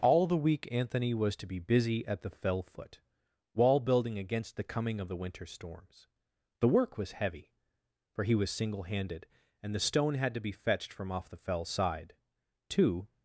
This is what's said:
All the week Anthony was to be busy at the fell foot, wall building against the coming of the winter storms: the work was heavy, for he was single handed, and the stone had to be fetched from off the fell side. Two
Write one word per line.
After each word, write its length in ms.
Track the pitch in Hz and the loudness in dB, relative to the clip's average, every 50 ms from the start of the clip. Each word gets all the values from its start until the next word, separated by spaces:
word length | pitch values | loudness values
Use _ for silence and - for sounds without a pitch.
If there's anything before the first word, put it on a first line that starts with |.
All 240 | - 120 151 165 - | 6 6 6 6 4
the 120 | 165 175 | 4 2
week 300 | 160 147 156 156 143 - - | 4 4 4 2 2 -2 -2
Anthony 420 | 120 120 127 117 - 127 123 120 117 | -2 -2 -2 0 0 0 0 0 2
was 220 | 110 107 104 98 | 2 2 0 0
to 100 | - - | -2 -8
be 140 | 92 92 90 | -8 -8 -8
busy 460 | 85 - 117 123 117 117 113 113 - | 0 4 4 4 4 4 0 -2 -2
at 140 | - 104 - | -4 -6 -4
the 100 | - - | -6 -10
fell 320 | - _ - 95 92 95 92 | -10 _ -2 0 0 0 -4
foot, 380 | - _ - - - - _ _ _ _ _ _ _ _ _ _ _ _ | -8 _ -16 -16 -16 -18 _ _ _ _ _ _ _ _ _ _ _ _
wall 260 | 107 120 127 139 143 | 4 4 6 4 4
building 380 | 120 131 127 123 117 120 110 | 2 4 2 2 2 0 -4
against 380 | 101 95 92 117 113 110 - - | -6 -4 -4 -4 -4 -4 -6 -8
the 80 | - - | -8 -8
coming 360 | - - 117 113 113 110 104 | -4 -4 -2 -2 -2 -4 -4
of 80 | 95 | -6
the 80 | 87 95 | -6 -6
winter 300 | 87 92 92 - - 92 | -6 -6 -6 -8 -10 -14
storms: 640 | - - - 90 85 85 85 - _ _ - _ _ _ _ _ _ _ _ _ _ _ _ | -14 -12 -14 -12 -12 -12 -14 -18 _ _ -20 _ _ _ _ _ _ _ _ _ _ _ _
the 80 | 120 | 4
work 300 | 120 151 247 254 - - | 4 6 4 2 2 -4
was 140 | - 101 - | -6 -6 -6
heavy, 400 | - - 104 95 85 - - _ _ _ _ _ _ _ _ _ _ _ _ _ _ | -4 -4 -4 -4 -4 -6 -20 _ _ _ _ _ _ _ _ _ _ _ _ _ _
for 80 | - 101 | -4 0
he 100 | 110 117 | 2 2
was 160 | 104 101 - | 2 2 -2
single 320 | - - 113 107 104 98 | -2 -4 -4 -4 -4 -6
handed, 460 | 92 87 104 101 98 90 85 80 - _ _ _ _ _ _ _ | -6 -6 -4 -4 -4 -4 -8 -10 -12 _ _ _ _ _ _ _
and 140 | - 104 104 | -8 -4 -4
the 120 | 101 - | -2 -2
stone 280 | - - 151 147 151 147 | 2 2 2 2 2 0
had 180 | 131 135 127 117 | 0 -2 -2 -2
to 80 | 120 | -4
be 100 | 104 107 | -6 -6
fetched 400 | 98 _ _ 117 101 95 - - | -8 _ _ 0 0 0 -2 -12
from 200 | - - 101 95 | -10 -10 -6 -4
off 180 | 92 92 - - | -4 -6 -6 -8
the 80 | - | -18
fell 280 | - _ - 90 85 85 | -10 _ -4 -2 -2 -2
side. 500 | - - - 95 90 80 80 - - - _ _ _ _ _ _ _ _ _ _ _ | -4 -2 0 0 0 0 -4 -10 -16 -20 _ _ _ _ _ _ _ _ _ _ _
Two 400 | - - 190 117 87 90 101 - _ _ | 2 4 4 4 4 0 -6 -10 _ _